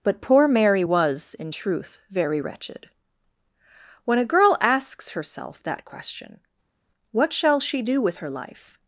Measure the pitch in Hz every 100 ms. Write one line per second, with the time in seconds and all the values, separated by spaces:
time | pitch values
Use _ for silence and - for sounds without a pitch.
0 | 208 190 - 269 294 233 214 196 175 175
1 | 156 139 - - 160 - 202 156 - -
2 | _ 190 151 151 - - - - - _
3 | _ _ _ _ _ _ _ - - -
4 | - 240 240 349 403 - 226 262 - -
5 | - 175 151 - - - 165 - - -
6 | - - - - _ _ _ _ _ _
7 | _ 214 320 - 311 285 - 269 226 277
8 | 208 175 151 135 - - - _